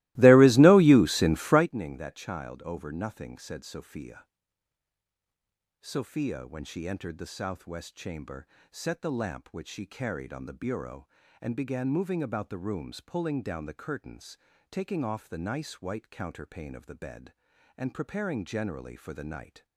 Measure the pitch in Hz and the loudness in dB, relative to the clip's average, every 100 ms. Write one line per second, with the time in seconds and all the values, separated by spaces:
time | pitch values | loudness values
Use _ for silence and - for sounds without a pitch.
0 | _ - 127 131 135 117 160 202 156 131 | _ 8 12 12 10 10 10 10 10 8
1 | 78 - 82 78 - 156 165 120 78 67 | 8 4 2 2 2 2 2 -4 -8 -10
2 | 73 - - 87 62 65 76 82 76 78 | -12 -12 -12 -10 -10 -12 -12 -10 -8 -8
3 | 107 - 64 62 - 76 - 76 - 80 | -8 -10 -16 -16 -14 -14 -12 -16 -14 -16
4 | 62 - _ _ _ _ _ _ _ _ | -14 -18 _ _ _ _ _ _ _ _
5 | _ _ _ _ _ _ _ _ - 147 | _ _ _ _ _ _ _ _ -10 -10
6 | 113 156 139 73 64 78 71 90 85 98 | -8 -6 -6 -6 -10 -12 -12 -10 -8 -8
7 | 90 80 87 - 98 90 - 85 - - | -10 -12 -14 -10 -8 -10 -12 -14 -14 -14
8 | 101 80 65 67 - _ _ - 165 170 | -12 -12 -12 -16 -18 _ _ -10 -10 -8
9 | 170 123 104 64 - 85 78 - 98 - | -6 -6 -6 -8 -14 -14 -14 -14 -14 -10
10 | 123 80 65 65 65 67 120 113 62 67 | -8 -8 -10 -14 -14 -10 -8 -8 -10 -16
11 | _ _ _ _ 117 117 131 127 131 151 | _ _ _ _ -8 -8 -6 -4 -2 -2
12 | 185 175 131 107 101 92 98 95 65 - | -2 -6 -4 -6 -6 -8 -6 -6 -8 -16
13 | _ 175 165 143 101 82 76 - - 143 | _ -6 -4 -6 -6 -8 -10 -12 -10 -10
14 | - 57 - - _ _ _ 190 190 180 | -12 -20 -20 -20 _ _ _ -12 -6 -6
15 | 117 107 - 82 92 139 151 - 92 107 | -4 -8 -10 -8 -6 -6 -10 -12 -10 -10
16 | _ - 87 - 76 - 73 62 - 71 | _ -12 -12 -10 -16 -14 -14 -14 -16 -16
17 | 71 58 64 _ _ _ _ - 131 - | -14 -16 -20 _ _ _ _ -10 -10 -8
18 | 147 202 208 131 87 110 107 69 62 62 | -10 -8 -6 -6 -6 -6 -6 -8 -14 -16
19 | - 76 76 76 53 - _ | -14 -12 -10 -12 -14 -20 _